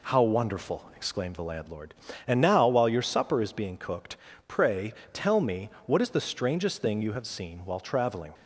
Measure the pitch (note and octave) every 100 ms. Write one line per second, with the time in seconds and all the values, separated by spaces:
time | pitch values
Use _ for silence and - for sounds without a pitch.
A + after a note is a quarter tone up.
0 | - C3 A2+ A2 A2+ F#2 - F2 - -
1 | - - F2+ F2 E2 E2 D#2 D#2+ D2+ -
2 | - - - B2 E3 G3+ B2 A#2+ A#2 A#2
3 | - - C3 C3+ G#2 - G2+ F2+ - F2+
4 | - - - - - - D3 F#2+ G#2+ -
5 | - - F#3+ G#3+ C3 F#2 G#2+ - - D3+
6 | A#3+ D#3 - - B2+ E3+ F#3+ - A#2 G#2+
7 | A2 G#2+ A2 - F2 F2 F2+ F#2 - C3+
8 | B2 G2 D#2 -